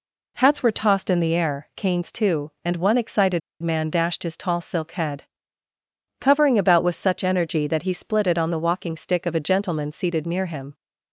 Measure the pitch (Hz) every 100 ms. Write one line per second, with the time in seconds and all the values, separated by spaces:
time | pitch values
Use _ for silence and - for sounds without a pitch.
0 | _ _ _ - 262 302 233 - 214 196
1 | - 175 165 170 165 143 - - 196 175
2 | 175 - 208 156 147 _ 170 175 185 240
3 | 233 - 190 175 _ _ 170 160 156 165
4 | 170 - 170 - - 175 - 170 156 -
5 | 160 143 _ _ _ _ _ _ _ _
6 | _ _ 262 285 294 233 185 175 170 -
7 | 185 180 185 185 170 160 147 156 180 180
8 | - 214 190 170 160 165 170 180 170 160
9 | - 180 - 165 147 190 196 156 147 -
10 | 175 160 160 175 180 156 135 - _ _
11 | _